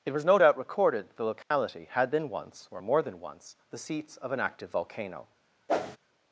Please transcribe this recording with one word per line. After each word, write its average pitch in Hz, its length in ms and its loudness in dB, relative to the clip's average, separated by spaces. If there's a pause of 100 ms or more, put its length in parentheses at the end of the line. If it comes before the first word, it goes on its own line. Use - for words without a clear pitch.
It 143 100 -6
was 147 120 -4
no 190 140 8
doubt 156 180 8
recorded 131 540 0
that - 80 -20
the 117 80 -2
locality 107 640 -2
had 127 180 2
been 151 200 0
once, 87 420 -10
or 95 80 -10
more 113 240 0
than 107 180 -10
once, 82 380 -16 (140)
the 131 80 -12
seats - 380 -10
of 127 140 -8
an 135 80 -2
active 98 300 -4
volcano. 87 580 -6 (1040)